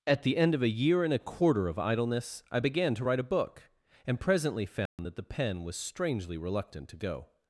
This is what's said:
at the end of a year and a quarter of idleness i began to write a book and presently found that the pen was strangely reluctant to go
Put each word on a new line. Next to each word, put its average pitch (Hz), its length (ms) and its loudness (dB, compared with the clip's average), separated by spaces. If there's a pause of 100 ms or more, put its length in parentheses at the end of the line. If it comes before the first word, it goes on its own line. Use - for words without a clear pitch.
at 143 160 2
the 131 120 2
end 165 200 6
of 131 80 0
a 120 60 4
year 147 340 2
and 160 100 2
a 123 60 2
quarter 123 480 2
of 82 100 -2
idleness 117 640 0 (100)
i 123 80 0
began 139 360 0
to 113 100 -4
write 127 160 0
a 127 140 -4
book - 400 -2 (340)
and 123 140 -2
presently 147 480 0
found 87 400 -6
that 87 100 -8
the 95 80 -10
pen 98 400 -4
was 85 140 -8
strangely 107 580 -4
reluctant 82 540 -6
to 82 80 -16
go 78 300 -6 (220)